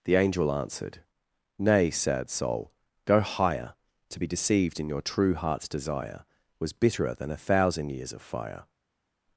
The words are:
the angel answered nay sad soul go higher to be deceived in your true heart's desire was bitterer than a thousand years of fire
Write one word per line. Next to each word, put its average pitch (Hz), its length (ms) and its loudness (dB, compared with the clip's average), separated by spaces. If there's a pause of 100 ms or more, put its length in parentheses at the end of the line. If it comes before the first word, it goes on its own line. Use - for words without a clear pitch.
the 90 100 4
angel 92 360 2
answered 64 520 -8 (560)
nay 98 320 4
sad 65 400 -2
soul 58 400 -4 (340)
go 107 160 6
higher 85 540 -2 (340)
to - 100 -14
be 87 100 -2
deceived 90 520 0
in 76 80 -4
your 71 140 -4
true 95 340 2
heart's 80 320 -4
desire 69 580 -6 (340)
was 80 140 -4
bitterer 90 420 0
than 71 160 -8
a 73 60 -6
thousand 87 520 2
years 65 220 -8
of 53 100 -16
fire 53 440 -10 (720)